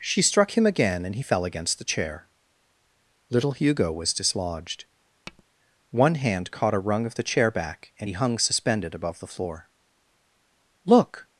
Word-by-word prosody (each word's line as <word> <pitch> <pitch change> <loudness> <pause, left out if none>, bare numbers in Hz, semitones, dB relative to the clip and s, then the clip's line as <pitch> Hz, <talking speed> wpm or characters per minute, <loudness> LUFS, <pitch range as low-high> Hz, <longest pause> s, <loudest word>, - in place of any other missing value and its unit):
She 195 - +1
struck 205 +5 +4
him 225 - +6
again 95 - +1
and 100 +2 -7
he 130 - -5
fell 95 -9 -1
against 85 -1 -2
the - - -14
chair. - - -4 1.0
Little 125 +4 +1
Hugo 145 - +1
was 85 +1 -1
dislodged. 90 -4 -3 1.0
One 135 +8 +4
hand 105 - -2
caught 110 -2 0
a 95 -1 -3
rung 105 +2 -1
of 115 - -10
the 120 - -3
chair 110 -1 +2
back 85 -8 -8
and 105 -1 -7
he 100 - -6
hung 115 +4 -1
suspended 105 -6 +1
above - - -7
the - - -13
floor. - - -9 1.2
"Look!" - - +4
105 Hz, 165 wpm, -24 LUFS, 90-130 Hz, 1.2 s, him